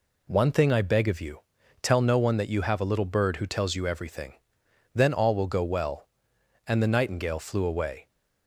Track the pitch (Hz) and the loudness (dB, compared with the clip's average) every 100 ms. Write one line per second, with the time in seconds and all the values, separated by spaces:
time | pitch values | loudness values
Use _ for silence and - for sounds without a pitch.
0 | _ _ - 95 135 151 147 120 92 110 | _ _ 0 2 4 4 4 2 2 2
1 | 107 87 80 71 _ _ _ _ - 127 | 2 -2 -8 -12 _ _ _ _ 2 4
2 | 123 123 117 113 101 104 95 104 98 107 | 4 4 2 0 0 -2 0 -2 0 0
3 | 95 104 98 90 98 - 98 92 90 85 | 0 0 0 -2 -6 -4 -4 -4 -4 -6
4 | 85 - 69 - _ _ _ _ _ 113 | -10 -12 -14 -16 _ _ _ _ _ 0
5 | 139 120 113 101 95 92 85 90 76 71 | 0 2 0 0 -2 -2 -2 -2 -4 -8
6 | _ _ _ _ _ _ - 113 110 117 | _ _ _ _ _ _ -2 0 2 2
7 | 127 90 85 80 - 104 90 82 76 64 | 0 -4 -4 -4 -4 -2 -2 -2 -6 -8
8 | _ _ _ _ | _ _ _ _